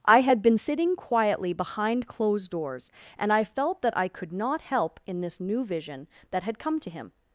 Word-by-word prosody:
I 220 +4 +10
had 260 -4 +4
been 230 0 +6
sitting 325 - +2
quietly 215 - +1
behind 215 +7 -2
closed 210 -4 -1
doors, 140 -7 -6 0.3
and 205 +1 +1
I 215 +1 +5
felt 295 - -2
that 235 -2 +1
I 185 0 +2
could 180 -1 -12
not 250 - -2
help 230 - -1
in 185 -3 -5
this 175 0 -6
new 215 +8 -2
vision 150 - -7 0.2
that 185 -1 -2
had 225 +1 -5
come 315 +1 -2
to - - -8
him. - - -12
215 Hz, 205 wpm, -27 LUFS, 180-250 Hz, 0.3 s, I